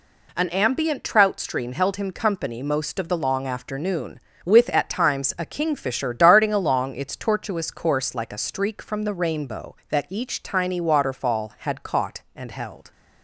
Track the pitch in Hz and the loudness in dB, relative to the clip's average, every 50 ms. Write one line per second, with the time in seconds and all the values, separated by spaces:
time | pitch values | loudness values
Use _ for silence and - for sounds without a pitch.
0 | _ _ _ _ _ - - - 180 - - 190 202 226 262 330 311 320 294 240 | _ _ _ _ _ -10 -4 -2 -2 0 0 2 2 2 2 0 0 -2 -2 -2
1 | - - - 220 196 196 - - - - - 147 120 120 127 147 185 196 190 196 | -6 2 4 6 6 6 4 -6 -10 -6 -4 -4 -4 -4 0 0 0 0 0 -2
2 | 202 190 180 - - 214 202 - - 123 117 117 135 147 151 151 151 - - - | -6 -6 -6 -2 0 0 0 0 -4 -6 -6 -4 -2 -2 -2 -2 -2 -4 -4 -6
3 | 170 165 180 165 151 131 131 131 135 131 127 123 - - 135 135 156 190 190 151 | -2 -2 -2 0 0 0 0 0 -2 -4 -4 -6 -6 -8 -8 -4 -4 -2 -2 -2
4 | 117 87 - - _ _ _ _ - 170 208 233 240 - - 156 - - - - | -4 -8 -12 -16 _ _ _ _ 0 8 8 8 8 8 0 0 0 0 0 2
5 | 175 151 139 139 135 - - - 165 - - - 311 320 294 - - 135 120 - | 2 2 2 0 -4 -4 -4 -4 -8 -6 -4 -4 -2 -2 -2 -2 -4 -4 -4 -2
6 | - 127 120 120 170 170 196 214 214 208 214 208 185 151 131 127 127 135 - - | -4 -4 2 6 8 8 8 8 6 4 0 0 2 2 2 2 0 -2 -4 -6
7 | 139 - - _ - - 214 208 - - 180 165 160 - - - - 170 143 131 | -6 -8 -8 _ -2 0 0 0 -2 -4 -4 -4 -4 -6 -10 -2 0 0 0 2
8 | - - - 123 113 - 107 104 - - - - 196 214 214 - - - 214 208 | -2 -4 -4 -6 -6 -6 -6 -8 -8 -8 -4 -2 -2 -2 -4 -8 -8 -8 -6 -4
9 | 214 208 202 170 175 165 160 151 147 127 113 82 - - - _ _ _ - 143 | -2 -4 -2 -2 -2 0 0 -2 -4 -4 -6 -8 -8 -10 -16 _ _ _ -2 -2
10 | - _ 190 214 254 - - - - - - 185 180 185 185 175 170 165 156 143 | -2 _ -6 -6 -6 -6 -8 -10 -8 -2 -2 0 0 0 -2 -2 2 2 4 4
11 | 139 139 131 - - 123 117 110 107 110 - _ - 151 135 - _ - - 139 | 2 0 -2 -2 -2 0 0 0 -4 -8 -12 _ -4 -4 -4 -4 _ -2 -2 -2
12 | 101 98 - - _ _ _ 151 127 120 - 135 120 107 82 - - - _ _ | -2 -2 -8 -14 _ _ _ -12 -12 -10 -8 -8 -10 -10 -10 -16 -20 -20 _ _
13 | _ _ _ _ | _ _ _ _